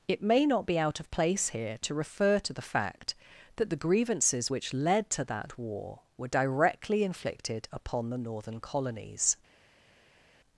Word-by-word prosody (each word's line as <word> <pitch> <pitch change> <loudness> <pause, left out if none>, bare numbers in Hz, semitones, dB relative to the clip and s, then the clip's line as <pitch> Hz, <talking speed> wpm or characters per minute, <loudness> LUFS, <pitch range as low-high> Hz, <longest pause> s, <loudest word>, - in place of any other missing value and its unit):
It 190 - 0
may 230 +8 +6
not 235 -9 +3
be 175 -2 +1
out 155 0 0
of 160 - -14
place 180 +3 +2
here 110 -1 -6
to 105 - -1
refer 200 +7 +2
to - - -4
the - - -9
fact - - -3 0.4
that 225 -2 0
the 165 - -1
grievances 165 - +3
which 130 -1 -3
led 185 +11 +2
to 150 -6 +1
that - - -7
war 110 -4 -8 0.2
were 125 +1 -8
directly 135 +10 +2
inflicted 130 - -5
upon 120 -2 -5
the 125 - -4
Northern 115 -2 -7
colonies. 125 -4 0
150 Hz, 160 wpm, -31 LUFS, 120-195 Hz, 0.4 s, may